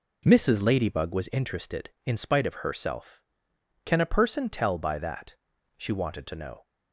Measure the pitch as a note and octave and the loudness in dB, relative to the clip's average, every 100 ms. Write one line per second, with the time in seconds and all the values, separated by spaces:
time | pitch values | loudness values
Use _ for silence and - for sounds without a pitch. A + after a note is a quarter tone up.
0 | _ _ - A#3 - G#2+ G#2 C3 A2 D#2+ | _ _ 6 6 8 4 4 4 2 0
1 | E2 F#2 F#2 B2+ - F2+ - F2 - _ | -2 -2 -2 -4 -4 -6 -8 -10 -10 _
2 | - A2+ - C#3+ A#2 - D2+ - - A#1+ | -6 -4 0 0 0 -4 -6 -4 -6 -8
3 | - - _ _ _ _ _ _ - E3 | -12 -20 _ _ _ _ _ _ -2 0
4 | E3 - A3+ - B3 - A2 F2 D#2+ D2+ | 2 2 2 0 -6 -2 -2 0 -2 -4
5 | D#2+ - - _ _ _ _ _ - G2 | -6 -8 -14 _ _ _ _ _ -6 -4
6 | E2+ - - E2 C#2+ A1+ _ _ _ | -4 -6 -12 -10 -10 -14 _ _ _